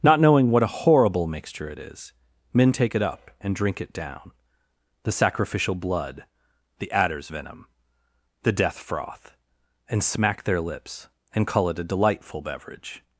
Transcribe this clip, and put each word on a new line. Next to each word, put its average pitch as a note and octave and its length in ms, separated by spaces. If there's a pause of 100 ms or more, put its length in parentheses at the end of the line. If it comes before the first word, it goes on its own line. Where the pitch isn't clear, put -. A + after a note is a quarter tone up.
Not D3+ 160
knowing D3 300
what A#2 140
a - 180
horrible G#2 460
mixture D#2 420
it D2+ 80
is, - 360 (400)
men B2+ 180
take A#2+ 220
it G#2 80
up - 300 (100)
and G2 140
drink G2+ 260
it - 120
down D2 380 (720)
the G#2+ 80
sacrificial G2 640
blood, E2+ 520 (540)
the - 120
adder's E2+ 380
venom, D2 400 (760)
the A#2 100
death G2 260
froth - 580 (520)
and G#2+ 160
smack G#2+ 400
their F2+ 160
lips - 480 (260)
and G#2+ 140
call F#2 220
it E2+ 100
a E2+ 40
delightful F#2+ 580
beverage. - 600 (160)